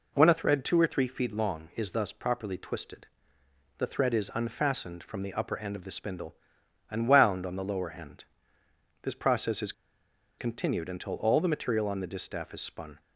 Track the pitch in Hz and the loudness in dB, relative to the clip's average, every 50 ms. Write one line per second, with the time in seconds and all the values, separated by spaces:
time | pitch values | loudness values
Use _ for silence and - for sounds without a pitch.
0 | _ _ _ 139 151 175 160 - - 131 113 104 - - 175 165 170 160 - - | _ _ _ 6 8 8 8 4 2 0 0 2 2 2 4 4 4 4 2 0
1 | 131 123 - - 127 113 104 107 110 101 85 80 80 80 - - 110 90 - 117 | 0 0 0 -4 -4 -2 0 0 0 0 -2 -4 -8 -10 -6 -4 -4 -2 0 -2
2 | 104 - - _ - 123 120 - - 101 92 92 - - - 120 - - - - | -2 -2 -6 _ -2 -2 -2 -2 -2 -6 -6 -6 -4 -4 -4 -4 -4 -8 -10 -16
3 | - - _ _ _ _ _ _ _ _ _ _ _ _ _ - 131 - - - | -18 -20 _ _ _ _ _ _ _ _ _ _ _ _ _ -6 -6 -4 0 0
4 | 135 127 117 110 101 - - 113 117 117 - - 151 143 135 - - 90 87 87 | 2 2 2 2 0 0 -2 -2 -4 -4 -2 -2 -2 0 0 -2 -6 -8 -10 -12
5 | - - - 95 98 98 - - 113 - - - 110 101 101 95 90 95 92 - | -10 -8 -6 -6 -6 -4 -2 -4 -2 -2 -4 -6 -4 -6 -6 -6 -6 -6 -6 -4
6 | - 107 92 87 85 80 - _ _ _ _ _ _ _ _ _ _ _ 110 110 | -4 -6 -6 -6 -8 -10 -12 _ _ _ _ _ _ _ _ _ _ _ -4 -2
7 | 117 117 139 139 123 104 95 92 90 92 92 95 95 98 101 95 92 85 - 87 | 4 6 8 8 8 6 4 0 -4 -4 -4 -4 -2 -2 -2 -2 -2 -4 -6 -10
8 | 80 73 87 - - _ _ _ _ _ _ _ _ _ _ _ _ _ _ _ | -12 -12 -14 -20 -20 _ _ _ _ _ _ _ _ _ _ _ _ _ _ _
9 | - 135 - - - 139 123 113 - - 110 - 110 101 - _ _ _ _ _ | -8 -8 -8 0 2 2 2 4 2 0 0 -2 -2 -4 -6 _ _ _ _ _
10 | _ _ _ _ _ _ _ _ - 120 117 - - 165 117 90 80 87 92 90 | _ _ _ _ _ _ _ _ -6 -4 -4 -2 -2 0 0 -2 -2 -4 -6 -6
11 | - 101 92 - - 110 120 151 175 170 156 - - - 113 110 107 104 101 98 | -4 -6 -4 0 2 4 4 4 4 2 -2 -2 0 0 0 2 2 0 0 -2
12 | 95 87 98 92 - - - 87 80 - - - - - _ - 82 76 73 - | -4 -4 -2 -4 -4 -4 -4 -6 -6 -6 -4 -4 -4 -4 _ -8 -10 -10 -12 -18
13 | _ _ _ | _ _ _